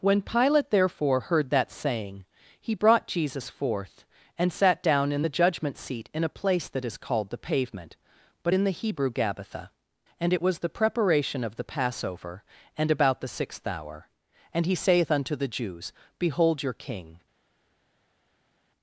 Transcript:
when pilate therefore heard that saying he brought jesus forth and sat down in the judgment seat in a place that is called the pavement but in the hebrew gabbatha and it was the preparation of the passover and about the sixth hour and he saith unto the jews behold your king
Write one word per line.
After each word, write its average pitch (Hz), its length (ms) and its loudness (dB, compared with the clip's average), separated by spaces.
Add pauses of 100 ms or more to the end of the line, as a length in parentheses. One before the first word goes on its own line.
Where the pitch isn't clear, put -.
when 196 220 2
pilate 277 480 2
therefore 165 480 4
heard 147 320 0
that 131 200 2
saying 104 540 -4 (340)
he - 140 -4
brought 214 320 4
jesus 147 460 -4
forth 107 520 -4 (320)
and 180 160 0
sat 180 300 4
down 143 300 4
in 147 140 0
the 160 60 0
judgment 170 480 0
seat 117 360 -8
in 160 100 -2
a 160 60 0
place 185 400 -2
that 123 160 -4
is 117 120 -6
called 107 340 -2
the 120 60 -6
pavement 123 600 -4 (480)
but 175 100 2
in 190 120 4
the 196 80 2
hebrew 160 380 -2
gabbatha 101 600 -4 (500)
and 175 140 2
it 175 80 2
was 180 180 0
the 170 100 -4
preparation 175 760 0
of 107 100 -6
the - 100 -8
passover 107 800 -4 (340)
and 156 140 0
about 139 300 2
the 127 80 -6
sixth - 400 -8
hour 78 400 -8 (440)
and 165 140 0
he 185 80 2
saith 175 380 2
unto 139 240 -2
the 135 100 -2
jews 95 460 -8 (260)
behold 165 420 2
your 131 120 -4
king 85 480 -10 (1600)